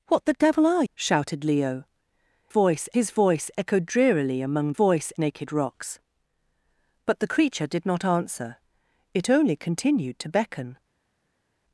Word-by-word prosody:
"What 325 - +2
the 305 - +3
devil 310 +3 +4
are?" 335 0 +3
shouted 150 +1 -1
Leo, 140 -2 -1 0.6
voice 185 -8 +2
his 240 -4 +1
voice 185 -8 +2
echoed 195 -2 0
drearily 155 - +2
among 145 +2 -2
voice 180 -5 +2
naked 150 -1 -4
rocks. 140 -5 -4 1.1
But - - 0
the 215 - -1
creature 275 - +1
did 170 +2 -5
not 180 -1 -2
answer, 170 -10 -2 0.6
it 190 +3 -2
only 270 - +4
continued 170 - -1
to 160 - -7
beckon. 140 - -3
170 Hz, 135 wpm, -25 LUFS, 145-230 Hz, 1.1 s, devil